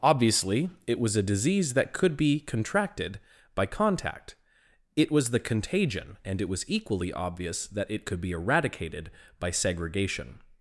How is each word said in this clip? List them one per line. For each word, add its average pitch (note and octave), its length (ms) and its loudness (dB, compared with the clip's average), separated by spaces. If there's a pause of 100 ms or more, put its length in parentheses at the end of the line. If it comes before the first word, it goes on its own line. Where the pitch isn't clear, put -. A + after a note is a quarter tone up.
Obviously, A#2+ 640 4 (180)
it A#2 120 0
was A2 160 2
a G#2 80 4
disease B2+ 520 2
that - 180 0
could E3+ 240 2
be D3 220 4
contracted G#2+ 800 -2 (340)
by G2 120 2
contact. - 680 -2 (600)
It D3+ 160 4
was D3 180 4
the A#2+ 100 2
contagion, A#2 840 -2
and F#2+ 180 -4
it F2+ 80 -2
was F#2 200 -4
equally G#2+ 420 -2
obvious F2 560 -4
that G2+ 220 -4
it G#2+ 160 -6
could F2+ 160 -4
be F2+ 100 -4
eradicated F2 800 -2 (280)
by F2 120 -2
segregation. E2+ 920 -2 (200)